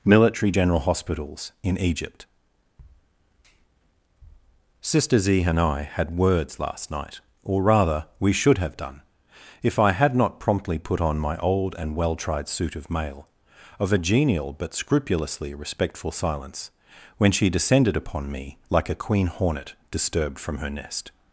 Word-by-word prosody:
Military 105 0 +6
General 90 -2 +3
Hospitals - - -4
in 90 +1 -1
Egypt 90 -6 -3 2.5
"Sister 140 -6 +3
Z 95 -1 +3
and 85 -1 +2
I 75 -3 +1
'had 80 +2 -4
words 90 -8 +2
last - - -6
night; - - -8 0.2
or 95 -1 0
rather 95 -7 +4
we 100 +1 +3
should 120 +7 +5
have 90 - -4
done - - -10 0.6
if - - 0
I 105 -2 +6
had 140 +5 +3
not 120 -4 +2
promptly 100 -6 -1
put 90 +2 -3
on 75 -2 0
my 75 +2 -3
old 95 +1 0
and 80 -2 -6
well 85 -1 0
tried 75 -3 -4
suit - - -3
of - - -13
mail, 75 -4 -6 0.5
of 100 -1 -1
a 105 - +6
genial 100 - +2
but 85 +3 -8
scrupulously 85 - -1
respectful 75 +1 -5
silence, 70 -3 -5 0.5
when 100 -1 +5
she 100 +1 +4
descended 130 +9 +4
upon 70 -1 -7
me 70 0 -10
like - - +2
a - - -2
queen 100 -3 0
hornet 85 - -3 0.2
disturbed 75 -5 -1
from - - -6
her 70 - -5
nest. 70 -1 -7
90 Hz, 150 wpm, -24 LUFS, 75-100 Hz, 2.5 s, Military